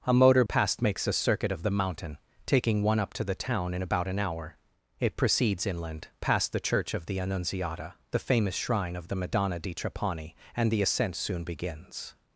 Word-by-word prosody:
A 125 - +5
motor 130 0 +9
past - - +2
makes - - +1
a - - +2
circuit 100 - +2
of 85 -3 -5
the 100 -1 +1
mountain, 85 -6 -3 0.3
taking 115 -6 +3
one 110 +1 +3
up 105 - -1
to - - -2
the 95 -1 -1
town 95 -9 -2
in 90 - -3
about 90 0 0
an 95 +1 -3
hour. 80 -6 -3 0.4
It - - 0
proceeds 100 -4 +3
inland, 85 -4 -5
past - - +2
the - - -1
church - - 0
of 80 - -4
the 95 -1 -2
Annunziata, 90 -2 -3 0.2
the - - -1
famous 110 -8 +2
shrine 95 -7 -1
of 90 -1 -9
the 100 - -3
Madonna 95 -1 -1
di 90 0 -6
Trapani, 80 -3 -4 0.2
and 115 -2 +2
the 105 -2 +2
ascent 100 -1 +2
soon 90 -4 -2
begins. 85 -2 -7
95 Hz, 200 wpm, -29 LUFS, 85-105 Hz, 0.4 s, motor